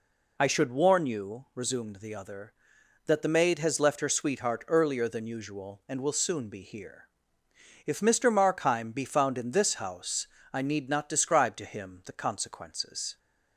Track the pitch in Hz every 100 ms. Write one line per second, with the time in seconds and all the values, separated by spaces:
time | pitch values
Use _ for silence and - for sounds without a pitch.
0 | _ _ _ _ 139 - 139 127 180 185
1 | 143 107 98 117 131 - 120 127 110 95
2 | 110 104 95 98 107 _ _ _ _ _
3 | - 151 160 160 175 160 160 143 147 -
4 | 143 - 151 127 123 117 - 165 156 131
5 | 117 113 113 113 104 101 95 101 - 135
6 | 143 143 - 170 107 98 90 113 85 -
7 | _ _ _ _ _ _ - - - 143
8 | 208 233 247 208 190 180 143 117 113 117
9 | 127 151 135 127 120 156 208 - 98 92
10 | - - - _ - 135 139 151 127 147
11 | - 151 - 160 120 - 101 110 95 92
12 | - - - 101 - - 82 - - -
13 | - - _ _ _